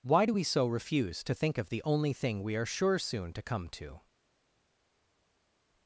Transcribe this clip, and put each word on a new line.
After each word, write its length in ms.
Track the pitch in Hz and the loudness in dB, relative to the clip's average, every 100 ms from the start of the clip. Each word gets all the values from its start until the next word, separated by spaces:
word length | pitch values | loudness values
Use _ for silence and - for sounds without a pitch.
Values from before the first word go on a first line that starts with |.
Why 220 | 123 160 | 6 4
do 100 | 220 | 6
we 120 | 208 | 2
so 240 | - 151 123 | 2 2 2
refuse 560 | 117 - 151 98 82 | 0 0 0 0 -4
to 100 | - | -4
think 240 | 131 156 147 | 0 0 0
of 120 | 101 | -4
the 120 | 117 | -4
only 320 | 151 151 151 | 0 2 2
thing 300 | 131 131 104 | 0 -2 -2
we 120 | 104 | -2
are 120 | 107 117 | -2 -2
sure 320 | - 190 190 | 0 2 2
soon 340 | - 113 85 | -2 -4 -6
to 80 | - | -8
come 260 | - 113 85 | -6 -6 -6
to? 320 | - 73 87 _ _ _ _ _ _ _ _ _ _ _ _ _ _ _ _ _ _ | -10 -12 -14 _ _ _ _ _ _ _ _ _ _ _ _ _ _ _ _ _ _